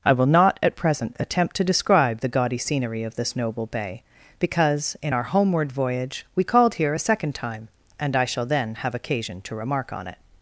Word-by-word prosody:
I 135 - +6
will 130 0 +3
not 175 +7 +6
at - - +3
present 140 -9 -1
attempt 175 -1 -1
to 195 - +2
describe 175 - +4
the 130 - -1
gaudy 125 -1 0
scenery 120 -5 -2
of 110 0 -8
this 120 0 -3
noble 115 -2 -4
bay, 105 -5 -7 0.4
because, 150 -4 +1
in 150 -3 -2
our 120 -2 0
homeward 170 - +1
voyage, 130 0 -3
we 185 0 +2
called 240 +1 +5
here 155 -3 0
a 160 - -3
second 195 -10 0
time, 110 -2 -8 0.3
and 145 -2 -2
I 125 -1 +3
shall 120 0 -3
then 125 -5 -1
have 125 0 -4
occasion 115 - -5
to 110 - -9
remark 130 +4 -4
on - - -8
it. - - -12
130 Hz, 205 wpm, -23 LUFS, 120-160 Hz, 0.4 s, I